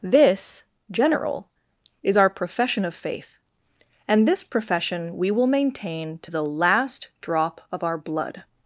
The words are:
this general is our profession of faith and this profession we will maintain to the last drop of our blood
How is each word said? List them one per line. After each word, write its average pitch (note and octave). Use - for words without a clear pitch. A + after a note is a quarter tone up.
this G3
general -
is G3
our G3
profession G3
of E3+
faith -
and G#3+
this F4
profession E3+
we F#3+
will A#3+
maintain F#3
to -
the E3
last F3
drop E3
of F3+
our E3
blood D#3